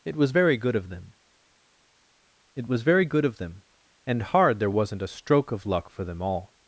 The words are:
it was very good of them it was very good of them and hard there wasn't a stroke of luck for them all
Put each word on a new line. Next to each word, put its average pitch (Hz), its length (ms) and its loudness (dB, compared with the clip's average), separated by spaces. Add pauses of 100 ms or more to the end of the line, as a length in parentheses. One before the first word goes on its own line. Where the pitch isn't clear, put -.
it 151 120 -8
was 147 160 2
very 160 280 4
good 120 180 0
of 92 140 -2
them 90 240 -14 (1400)
it 120 120 -10
was 120 160 -2
very 180 220 4
good 151 200 0
of 120 120 -2
them 90 260 -10 (420)
and 120 160 -2
hard 139 380 2
there 104 100 2
wasn't 101 320 -2
a 95 60 -4
stroke - 440 0
of 104 140 -8
luck 92 240 -2
for - 140 -10
them 87 180 -8
all 95 340 -6 (120)